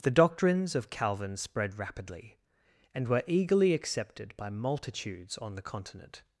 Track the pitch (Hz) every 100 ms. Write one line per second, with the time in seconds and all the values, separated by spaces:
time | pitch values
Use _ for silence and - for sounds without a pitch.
0 | 135 123 165 170 180 180 185 135 110 -
1 | 110 101 98 98 - - 104 101 98 -
2 | 95 85 110 _ _ _ _ _ _ -
3 | 120 123 - 175 180 196 190 156 - -
4 | 107 - 107 - 104 104 123 143 - -
5 | 107 87 90 - 110 98 - 107 90 95
6 | 82 - _ _